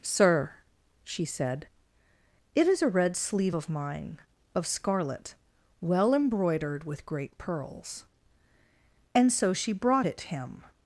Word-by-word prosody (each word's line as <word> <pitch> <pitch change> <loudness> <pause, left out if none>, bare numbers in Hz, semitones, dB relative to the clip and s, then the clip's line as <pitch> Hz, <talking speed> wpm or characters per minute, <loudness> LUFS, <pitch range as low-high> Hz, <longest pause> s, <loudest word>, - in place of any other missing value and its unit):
Sir, 170 -9 +4 0.5
she 170 - -4
said, 135 0 -4 0.9
it 330 - +5
is 375 -2 +4
a 315 - +5
red 180 -6 +2
sleeve 190 -1 0
of 160 -2 -4
mine, 145 0 -6 0.4
of 170 - 0
scarlet, 175 -7 -2 0.5
well 185 +8 +3
embroidered 170 - +1
with 150 -2 -9
great 140 -3 -7
pearls: 165 -7 -8 1.1
and 250 +1 +7
so 225 -7 +3
she 220 +4 -1
brought 250 +6 +3
it - - -3
him. - - -9
180 Hz, 125 wpm, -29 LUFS, 150-220 Hz, 1.1 s, and